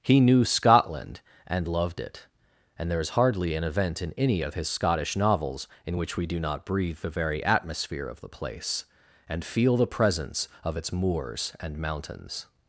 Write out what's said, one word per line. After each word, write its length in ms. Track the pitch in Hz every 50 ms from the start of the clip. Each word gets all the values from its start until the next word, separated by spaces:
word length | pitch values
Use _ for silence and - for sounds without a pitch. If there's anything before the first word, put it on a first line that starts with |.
He 180 | _ - 131 139
knew 260 | 127 123 131 127 117
Scotland, 760 | - - - - 117 113 117 - 95 82 69 - - - - _ _ - - _
and 220 | - 90 92 85
loved 320 | 85 82 85 87 85 82 -
it; 280 | 62 - - - - _ _ _ _ _ _ _ _ _ _
and 120 | - 85 85
there 100 | 85 82
is 100 | 78 -
hardly 460 | - 120 123 127 117 95 90 82 78
an 80 | 80 85
event 380 | 80 73 98 95 87 82 -
in 120 | 90 78 -
any 240 | - 135 135 107 85
of 140 | 73 71 -
his 120 | 87 76
Scottish 480 | - - - - 85 85 78 73 - -
novels 520 | 98 101 107 104 82 76 69 67 65 - _ - - _
in 120 | - 87
which 200 | 90 85 - -
we 100 | - 87
do 140 | 80 85 85
not 240 | 80 76 76 - -
breathe 360 | - 95 98 92 85 80 -
the 100 | - 82
very 340 | 78 90 82 78 76 - -
atmosphere 640 | 92 110 - - 82 80 - - - 82 69 69 62
of 120 | 58 -
the 80 | - -
place, 580 | - - - 65 55 - - - - - - _ _ _ _ _ _ _ _ -
and 160 | 80 85 80
feel 320 | - - 113 117 127 123
the 100 | 120 120
presence 640 | 113 - - 117 104 87 80 71 - - - - - - - -
of 140 | 82 80 82
its 140 | 80 -
moors 600 | 90 90 92 92 87 80 67 60 57 - - - - -
and 180 | - 82 76 76
mountains. 680 | 78 78 78 76 69 - - 50 50 - - - - _ _ _ _